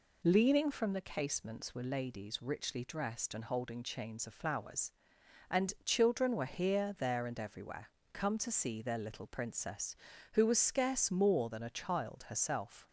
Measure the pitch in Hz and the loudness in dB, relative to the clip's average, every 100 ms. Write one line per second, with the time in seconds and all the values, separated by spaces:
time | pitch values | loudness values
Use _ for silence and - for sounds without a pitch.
0 | _ _ 170 196 240 285 302 - 208 190 | _ _ 6 8 8 4 2 0 -2 -2
1 | - - 143 - 110 113 - 123 127 139 | -4 -4 -2 -4 -6 -8 -8 -6 -4 -2
2 | 131 101 101 - 120 - - 120 120 156 | -4 -6 -8 -6 -4 -4 -2 -4 -6 -4
3 | 127 117 - 113 113 123 123 120 120 - | -4 -4 -6 -6 -2 -2 -2 -6 -4 -4
4 | 110 110 - - 160 131 - - - _ | -4 -4 -6 -2 0 0 -2 -4 -4 _
5 | _ _ - - - 180 190 - - - | _ _ -20 -20 0 2 2 -2 -2 6
6 | 233 240 254 214 131 - 185 196 202 196 | 6 6 2 2 -2 0 2 2 0 -2
7 | 127 123 120 117 107 - 90 - 113 _ | 0 0 -2 -4 -6 -8 -10 -10 -12 _
8 | _ - 202 220 240 - 131 110 117 117 | _ -2 0 0 -2 -2 -2 -2 -2 -2
9 | 107 - 110 - 120 - - 92 - - | -4 -8 -8 -4 -4 -4 -6 -6 -8 -10
10 | - - - - 220 233 - - 254 262 | -18 -20 0 4 4 4 2 2 0 0
11 | - 180 202 165 113 113 117 - - 175 | 0 4 4 4 2 -4 -6 -6 -2 -2
12 | 113 - - 107 - 131 101 - - | -2 -8 -8 -4 -2 -2 -4 -14 -20